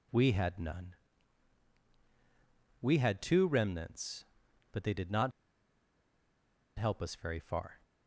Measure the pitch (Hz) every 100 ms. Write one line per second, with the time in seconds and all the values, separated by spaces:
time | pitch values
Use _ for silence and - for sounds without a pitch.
0 | _ 113 131 98 90 90 82 85 90 -
1 | _ _ _ _ _ _ _ _ _ _
2 | _ _ _ _ _ _ _ _ 123 156
3 | 123 98 - 175 185 135 104 87 82 -
4 | - - - _ _ _ _ 104 107 95
5 | 90 107 127 - _ _ _ _ _ _
6 | _ _ _ _ _ _ _ - 110 101
7 | 85 - 85 82 - 85 - - _ _